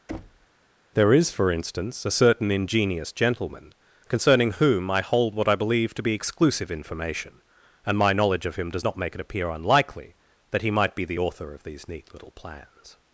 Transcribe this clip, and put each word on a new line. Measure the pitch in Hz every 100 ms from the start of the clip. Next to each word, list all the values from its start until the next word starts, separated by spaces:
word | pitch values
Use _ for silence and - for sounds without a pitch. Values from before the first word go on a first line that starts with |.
| - - - _ _ _ _ _ _
There | 110 104
is, | 139 170
for | - 95
instance, | 82 - - 101 - 104
a |
certain | - 120 113 104
ingenious | 98 95 113 98 85 76
gentleman | - 117 120 87 69 - _ _ _ _
concerning | 117 - 127 117
whom | 98 151 101 92
I | 95
hold | - 120 117
what | 107 107
I | 101
believe | 107 117 113 -
to |
be | 113
exclusive | 107 - - 135 - 95
information, | 80 76 80 80 76 - - _ _ _ _
and | - 101
my | 101
knowledge | 98 104 90 90
of | 82
him | 85
does | 90
not | 107 95
make | 85
it | -
appear | - 104 87
unlikely | 80 85 139 139 - - _ _ _ _
that | 104
he | 110
might | 104 98
be | -
the | 85 85
author | 90 - 76
of | 73
these | - 73 -
neat | 80 _
little | - -
plans." | - 90 73 - _ - - _